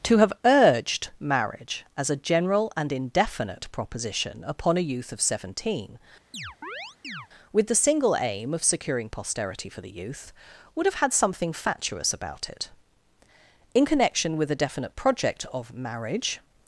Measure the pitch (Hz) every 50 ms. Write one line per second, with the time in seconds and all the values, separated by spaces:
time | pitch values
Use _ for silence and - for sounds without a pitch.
0 | - - 226 214 220 196 - _ - 240 269 285 247 170 127 117 - - - -
1 | - - - - - 143 139 127 110 104 107 - 123 - - - - _ _ -
2 | 139 131 160 139 - - 170 165 175 185 196 208 220 226 - 165 151 147 143 131
3 | 131 123 _ 180 214 - - - 117 98 90 - - - - - 110 - - 117
4 | 120 107 95 - - 104 - - - - 147 - - 175 170 180 180 151 127 123
5 | 120 - - 104 - - 117 104 - 92 92 - - 226 208 135 98 90 - -
6 | - - - - _ _ - - - 1077 - _ - - 480 587 762 906 - _
7 | - 262 - 1077 - _ - - - _ - 208 208 - 233 - - 285 311 311
8 | 269 220 170 - 127 117 101 98 110 131 160 165 - - - - - - 135 120
9 | 110 110 - - 104 - - - 107 95 90 - - - - - 95 104 101 87
10 | 90 113 - - - - - - - - - - - - _ 311 339 392 - -
11 | 294 269 - - 240 196 185 - 180 165 165 - - 214 - - - - 104 87
12 | - - - - 95 80 71 - - - - - - - - _ _ _ _ _
13 | _ _ _ _ _ _ _ _ _ _ _ _ _ _ _ 247 285 - 311 277
14 | 240 - - - - 160 160 156 156 143 151 135 147 135 - 147 127 - _ -
15 | - - 247 - - 117 - - - - - 131 117 117 - 123 127 117 117 117
16 | 113 110 151 240 - - - - _ _ _ _ _